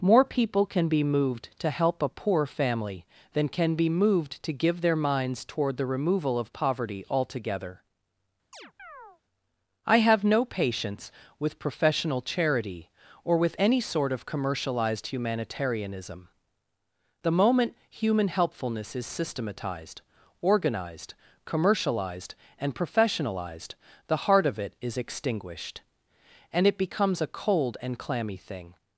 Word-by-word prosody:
More 230 +8 +9
people 220 -6 +2
can 180 -4 +1
be 155 -2 +3
moved 140 -5 0
to 165 - 0
help 165 +2 +1
a 145 - +2
poor 160 -1 0
family 115 - -2 0.3
than 150 -1 +1
can 165 0 +1
be 165 0 +2
moved 170 -4 +2
to - - -4
give 165 +4 0
their 170 -1 +3
minds 135 -5 -1
toward 140 -4 -2
the 140 - -1
removal 135 0 0
of 120 -1 -7
poverty 120 -9 -2
altogether. 100 -8 -3 2.0
I 225 - +7
have 220 -2 +6
no 215 +4 +5
patience 115 - -3 0.3
with 150 0 -2
professional 155 -2 +1
charity, 120 - -1 0.4
or 170 0 +4
with 170 0 +1
any 235 +6 +4
sort 145 - -1
of 130 - -7
commercialized 130 -6 -1
humanitarianism. 110 -7 -4 0.9
The 165 - +1
moment 235 +6 +4
human 220 -2 +2
helpfulness 130 - -2
is 125 -2 -5
systematized, 105 - -6 0.4
organized, 95 - 0 0.3
commercialized, 120 - 0 0.2
and 140 -1 -3
professionalized, 135 - 0 0.3
the 155 - 0
heart 195 -1 +6
of 105 - 0
it 100 - -6
is 120 0 -5
extinguished, 105 - -6 0.7
and 180 +4 +4
it 200 - +4
becomes 190 -1 0
a 155 - 0
cold 150 - 0
and 125 -1 -5
clammy 110 -6 -4
thing. 90 -2 -13
140 Hz, 130 wpm, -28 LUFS, 115-175 Hz, 2.0 s, More